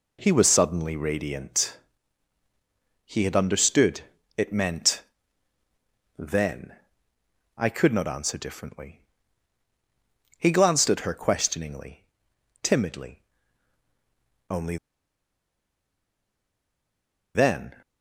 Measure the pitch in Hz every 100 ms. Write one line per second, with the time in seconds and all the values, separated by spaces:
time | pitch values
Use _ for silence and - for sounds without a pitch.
0 | _ _ 208 151 98 - 85 87 80 78
1 | 76 76 73 69 67 - - - _ _
2 | _ _ _ _ _ _ _ _ _ _
3 | _ 113 95 95 95 98 - 151 107 -
4 | - _ _ - 104 101 92 82 - -
5 | _ _ _ _ _ _ _ _ _ _
6 | _ - 76 101 98 64 - - _ _
7 | _ _ _ _ _ - 117 - 165 107
8 | 78 69 73 76 67 - 73 - 71 -
9 | _ _ _ _ _ _ _ _ _ _
10 | _ _ _ _ 170 170 190 156 - 98
11 | 90 - - 101 - 85 78 69 67 -
12 | _ _ _ _ _ _ - 165 90 69
13 | 64 69 _ _ _ _ _ _ _ _
14 | _ _ _ _ _ 90 82 85 _ _
15 | _ _ _ _ _ _ _ _ _ _
16 | _ _ _ _ _ _ _ _ _ _
17 | _ _ _ - 135 76 - - _ _